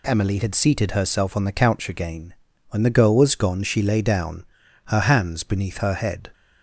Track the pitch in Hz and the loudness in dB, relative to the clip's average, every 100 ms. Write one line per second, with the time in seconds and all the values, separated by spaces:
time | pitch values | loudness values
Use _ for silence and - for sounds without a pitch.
0 | - 113 98 98 110 - 151 143 101 104 | 0 0 0 -2 -4 0 0 2 0 0
1 | 92 - 95 104 98 - 123 110 - 87 | -2 -2 -2 -2 -4 2 0 0 -6 -8
2 | 85 82 85 - _ _ _ 107 120 117 | -8 -8 -14 -20 _ _ _ -2 2 4
3 | 110 113 139 - 98 92 101 113 101 110 | 6 6 4 2 -2 -2 -2 -2 0 0
4 | 104 98 82 82 - _ _ _ - 107 | 0 0 -2 -10 -18 _ _ _ -2 0
5 | 98 135 87 82 - 98 98 - 101 92 | 2 2 0 -8 -4 -4 -4 -4 -4 -2
6 | 110 87 - _ _ _ | -6 -8 -14 _ _ _